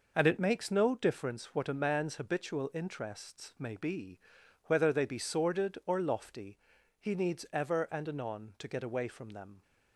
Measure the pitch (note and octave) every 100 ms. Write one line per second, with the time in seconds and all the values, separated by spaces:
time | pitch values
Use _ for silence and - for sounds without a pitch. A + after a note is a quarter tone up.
0 | _ D#3+ D#3 E3+ F#3 A#3 - G3 A3+ B3+
1 | F3+ - C3+ A#2 - D3+ C3+ C#3 C#3+ D3
2 | D#3 - B2 F3+ - D#3 C3+ D#3+ F3+ -
3 | G#2+ G#2 - - - - B2+ G#2 D3+ F#3
4 | F#2+ F2+ - - - _ - D#3+ D#3 C#3+
5 | C#3 B2 - E3 E3 F3+ G3 - - F#3
6 | E3+ A2 - - G2+ - _ _ _ _
7 | G#3+ F#3+ F3+ E3+ - D3+ D3 E3 E3 D#3
8 | D3+ D3 A#2 G#2+ G#2+ - A#2+ C3 B2 B2
9 | A#2+ - A2+ G#2 F#2+ G2 _ _ _